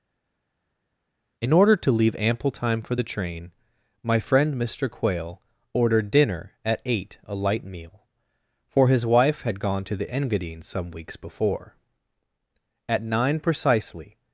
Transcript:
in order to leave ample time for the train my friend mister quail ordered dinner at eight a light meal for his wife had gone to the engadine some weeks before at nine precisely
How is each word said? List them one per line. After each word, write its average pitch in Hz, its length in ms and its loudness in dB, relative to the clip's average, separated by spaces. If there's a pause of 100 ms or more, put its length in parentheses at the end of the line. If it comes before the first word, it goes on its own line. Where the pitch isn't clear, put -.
(1400)
in 123 120 -2
order 202 240 6
to - 160 0
leave 113 240 4
ample 120 340 0
time 113 320 -2
for 123 140 -6
the 123 100 -2
train 85 500 -8 (500)
my 113 180 0
friend 139 360 2
mister 120 320 -4
quail 87 520 -4 (320)
ordered 113 360 2
dinner 104 440 2 (120)
at 110 200 -2
eight 107 400 -4
a 104 100 -8
light 101 300 -2
meal 87 380 -14 (680)
for 135 180 4
his 123 180 4
wife 120 360 4
had 101 180 -4
gone 98 260 -2
to 101 120 -4
the 95 120 -4
engadine 92 540 -4
some 87 280 -8
weeks 82 260 -14
before - 580 -4 (1120)
at 113 160 -2
nine 123 380 -2
precisely 120 760 -2 (160)